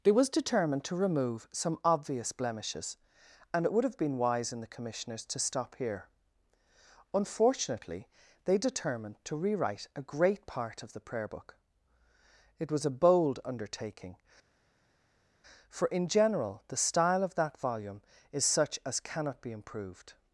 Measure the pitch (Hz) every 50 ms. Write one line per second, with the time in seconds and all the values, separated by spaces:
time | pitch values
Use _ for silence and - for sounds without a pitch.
0 | _ 202 208 233 269 262 - 330 269 - 247 214 170 151 139 139 - - 180 175
1 | 196 196 165 143 131 120 117 113 - _ - - - 175 165 160 - 170 165 151
2 | 147 - 139 120 110 - - - 127 120 113 107 - - - 80 - - - _
3 | _ _ _ _ - - - - - _ - 170 165 - 190 226 254 262 214 -
4 | 160 147 135 123 123 120 120 120 120 - 127 117 113 - - - 120 113 110 -
5 | - - 113 110 - - - 113 - - - 131 123 - - - 131 117 101 95
6 | - _ _ _ _ _ _ _ _ _ _ _ _ _ _ _ _ - - -
7 | - _ - 196 202 - - - 220 247 269 - - - 131 - - - 82 92
8 | - _ _ _ _ _ _ _ _ - 185 208 196 262 - - - 156 127 113
9 | 110 104 110 _ _ - 160 151 175 208 214 185 139 104 104 - - - _ 143
10 | 135 - - 143 175 190 208 190 _ - - 131 117 110 - - - 110 - 104
11 | _ - 131 117 107 101 - 80 - - - _ _ _ _ _ _ _ _ _
12 | _ _ _ _ _ _ _ _ _ _ _ _ 165 143 151 147 143 147 131 123
13 | 175 175 180 180 160 143 123 - - 127 127 113 104 98 - - 117 107 - -
14 | - 90 87 _ _ _ _ - _ _ _ _ _ _ _ _ _ _ _ _
15 | _ _ _ _ _ _ _ _ _ - - - _ _ - - 175 - - 180
16 | 180 165 - 214 214 220 214 165 117 101 98 - _ - 135 - - - - 175
17 | 165 175 185 185 196 175 - 185 156 151 - - - 127 117 110 104 101 98 101
18 | _ _ - - _ _ - 143 - - - 160 151 - - - _ 135 120 -
19 | _ - - 165 151 147 127 _ - 123 113 107 - - - 110 101 92 90 -
20 | - - - _ _ _